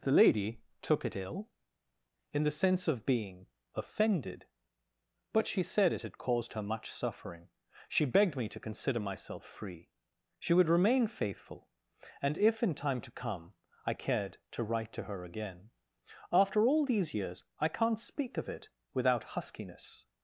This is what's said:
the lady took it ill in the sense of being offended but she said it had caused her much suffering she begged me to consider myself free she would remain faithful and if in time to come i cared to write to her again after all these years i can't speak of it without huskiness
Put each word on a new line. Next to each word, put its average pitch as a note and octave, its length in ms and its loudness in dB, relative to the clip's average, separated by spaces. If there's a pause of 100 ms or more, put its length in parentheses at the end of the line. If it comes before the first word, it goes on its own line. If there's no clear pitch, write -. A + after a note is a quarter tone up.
the C3+ 100 0
lady A2+ 520 4 (180)
took - 240 0
it A#2 100 -2
ill G#2+ 360 -6 (800)
in D3+ 80 0
the D3+ 160 0
sense F#3 300 2
of B2 180 -2
being G2 400 0 (300)
offended D3 720 0 (840)
but G#3+ 140 0
she - 160 -2
said F3 320 2
it G#2 80 -4
had - 160 -10
caused A#2+ 360 -2
her G#2+ 100 -4
much G#2+ 280 -4
suffering F2+ 580 -6 (380)
she - 180 2
begged F3+ 300 4
me A#2 140 -2
to - 100 -8
consider A#2 400 -2
myself G2 460 -6
free F2+ 460 -10 (480)
she - 160 2
would F3 140 6
remain G#3+ 360 4
faithful - 640 -6 (500)
and C#3+ 200 -2
if A3 240 2
in F#3 100 2
time C3+ 280 -2
to - 100 -12
come F#2 420 -6 (320)
i A#2 80 0
cared G#2+ 460 -2 (140)
to A#2 120 -2
write A2+ 300 -2
to G2+ 100 -4
her F#2+ 220 -6
again F#2+ 440 -8 (600)
after G3 340 4
all D4 200 4
these G#3+ 280 2
years F#2 300 -4 (160)
i D#3+ 80 2
can't A3+ 320 0
speak - 380 -4
of C3+ 100 -4
it - 220 -8 (240)
without B2+ 420 0
huskiness - 680 -8 (180)